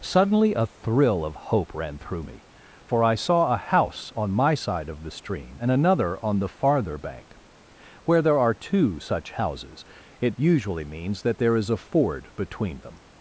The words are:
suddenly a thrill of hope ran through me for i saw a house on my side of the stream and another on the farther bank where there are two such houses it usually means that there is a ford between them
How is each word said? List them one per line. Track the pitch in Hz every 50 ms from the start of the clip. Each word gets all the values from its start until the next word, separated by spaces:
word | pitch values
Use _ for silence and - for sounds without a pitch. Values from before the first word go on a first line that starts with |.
| -
suddenly | - - 180 196 202 208 214 220 214 202
a | - 113
thrill | - - - - 113 113 135 143 123 101 85 78
of | 78 76
hope | - - - - 107 85 - -
ran | 78 80 76 73 73
through | - - 90 85
me | 76 67 - - - - - - - - - - -
for | - 123 117
i | 113 113 113
saw | 110 - - 175 170 170 131
a | 123
house | 107 - - 190 175 117 - - - - - -
on | 113 107 101
my | 95 110 135 156 160
side | 135 - - 92 85 78 76
of | 78 76
the | 78 80
stream | - - - - 101 76 64 62 - -
and | 120 123
another | 131 135 151 180 190 143 101 87 90 -
on | - 107 104 101
the | 98
farther | 92 - - - 170 147 139 104 85 76 73
bank | - 78 65 60 - - - - - - - - - - - - - - - - -
where | - 170 165
there | 151 156 147 139
are | 123 117 110
two | - - - - 196 165 110 85 73
such | - - 107 85 - -
houses | - - 110 82 69 - - 65 - - - - - - - - - -
it | 123 120 101 -
usually | 139 170 175 139 95 101 87 82 76
means | 73 78 80 85 95 104 -
that | - 120 113 -
there | 120 117 117
is | 113 104 104
a | 113
ford | 101 - - - 165 131 90 73 65 - - -
between | - 98 - - - 107 92 73 64
them | - 110 82 - - - - -